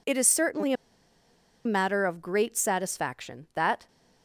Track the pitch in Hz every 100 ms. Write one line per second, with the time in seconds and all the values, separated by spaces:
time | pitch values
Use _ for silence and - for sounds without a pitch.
0 | - 262 254 - 320 302 294 254 _ _
1 | _ _ _ _ _ _ 240 202 190 202
2 | 190 170 180 202 226 - - 185 185 -
3 | 147 123 - 123 151 - 160 123 - _
4 | _ _